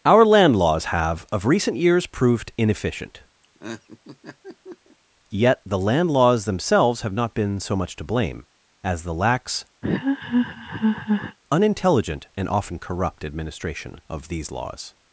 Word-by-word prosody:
Our 215 +5 +9
land 200 - +7
laws 80 -4 +2
have 80 +1 -2
of 105 -1 -3
recent 170 - +2
years 175 +1 +3
proved 120 -4 0
inefficient; 110 -2 -3 2.1
yet 120 +5 +2
the 100 0 -2
land 130 - +1
laws 125 -6 +4
themselves 120 - +2
have - - -5
not 115 0 -3
been 100 -2 -2
so 100 - -4
much 90 -2 -5
to - - -11
blame - - -3 0.4
as 85 -3 -4
the 85 -1 -6
lax, 125 +10 -1 1.9
unintelligent, 180 - +2
and - - -3
often - - -3
corrupt 90 -1 -6
administration 80 +1 -9
of - - -11
these 80 -4 -7
laws. - - -10
110 Hz, 125 wpm, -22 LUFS, 90-145 Hz, 2.1 s, Our